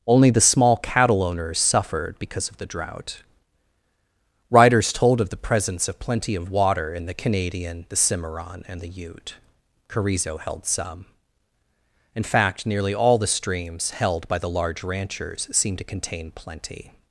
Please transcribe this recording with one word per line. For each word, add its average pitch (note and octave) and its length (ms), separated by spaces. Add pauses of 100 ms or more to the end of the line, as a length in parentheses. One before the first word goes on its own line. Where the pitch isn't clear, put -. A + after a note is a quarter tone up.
Only B2+ 240
the A2+ 100
small A#2+ 360
cattle A#2+ 440
owners E2+ 380
suffered - 580
because - 320
of - 80
the G2 80
drought. - 580 (1300)
Riders A#2 420
told B2 300
of G2 80
the - 80
presence G2+ 500
of F#2+ 120
plenty A2+ 340
of F2+ 160
water F#2+ 440
in F2 120
the F2+ 80
Canadian, F2 760
the - 60
Cimarron, F2 720
and F2+ 140
the F2 80
Ute. F2 460 (520)
Carrizo G2 520
held - 260
some. E2+ 400 (1080)
In A2 80
fact, G2+ 420
nearly G2+ 300
all A#2+ 220
the G#2+ 100
streams E2+ 640
held F2 360
by F2+ 120
the F2+ 100
large E2+ 340
ranchers F#2 680
seemed F#2 260
to G2+ 80
contain E2 460
plenty. - 640 (160)